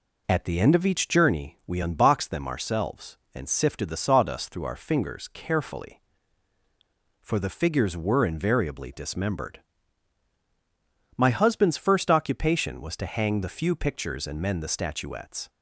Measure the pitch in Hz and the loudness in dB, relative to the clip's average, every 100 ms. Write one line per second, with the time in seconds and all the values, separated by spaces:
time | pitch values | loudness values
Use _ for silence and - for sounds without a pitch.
0 | _ _ - 90 - 85 110 170 190 185 | _ _ 0 0 2 4 6 6 4 0
1 | - 170 160 80 69 _ - 90 85 80 | 2 4 4 2 -6 _ -6 -2 -2 4
2 | 131 143 - 78 67 64 - 110 82 - | 4 4 -2 -6 -6 -8 -4 -2 -2 -8
3 | - - _ - 69 - 151 - 85 80 | -20 -20 _ -12 -6 0 0 0 -6 -4
4 | - 135 87 62 - 90 67 60 - 151 | 4 4 4 -4 -8 -6 -6 -8 -2 -2
5 | 80 - - - - 160 - 64 - - | 0 -6 -14 -16 -2 -2 -2 -10 -12 -18
6 | _ _ _ _ _ _ _ _ _ _ | _ _ _ _ _ _ _ _ _ _
7 | _ _ - 107 95 - 170 147 104 85 | _ _ -4 -2 -2 -2 0 2 0 0
8 | 82 131 101 80 98 123 80 65 64 - | 0 2 2 0 0 2 0 -6 -12 -10
9 | 71 90 101 95 62 - _ _ _ _ | -8 -4 -2 -2 -8 -12 _ _ _ _
10 | _ _ _ _ _ _ _ _ _ _ | _ _ _ _ _ _ _ _ _ _
11 | _ - 127 113 220 220 190 - - 190 | _ 2 2 4 2 4 2 2 2 2
12 | - 160 - 139 156 165 - 62 76 - | 4 2 2 -2 0 0 -2 -6 -10 -8
13 | 92 - 107 104 92 - 165 165 143 - | -6 -2 0 0 -2 -4 -2 0 -2 -4
14 | 82 67 71 76 95 92 78 - 82 - | -8 -6 -6 -4 -2 -2 -4 -4 -4 -6
15 | 71 60 - - - _ | -8 -10 -12 -12 -14 _